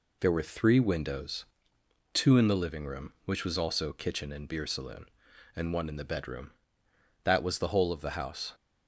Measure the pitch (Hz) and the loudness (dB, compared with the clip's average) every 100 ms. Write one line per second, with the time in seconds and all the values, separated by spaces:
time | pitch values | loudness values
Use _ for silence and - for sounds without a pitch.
0 | _ _ 92 82 - - 113 127 113 85 | _ _ 2 2 -2 2 6 6 4 0
1 | 71 67 71 - - _ _ _ _ _ | -2 -6 -6 -10 -12 _ _ _ _ _
2 | _ - 143 127 107 98 85 78 71 67 | _ 2 6 8 6 2 0 -4 -8 -8
3 | - _ - 95 90 82 82 - 78 - | -10 _ -4 -4 -2 -2 -2 -2 -4 -4
4 | 90 - 73 71 73 78 73 - 65 55 | -6 -4 -8 -10 -6 -6 -4 -6 -8 -14
5 | - _ _ - - - 85 85 80 73 | -18 _ _ -20 -14 -6 -2 -2 -4 -8
6 | 69 78 71 64 65 _ _ _ _ _ | -6 -6 -6 -10 -12 _ _ _ _ _
7 | _ _ - 90 85 - 87 98 87 80 | _ _ 2 2 2 -2 2 2 2 0
8 | 76 87 67 - - - _ _ | -4 -6 -8 -8 -12 -12 _ _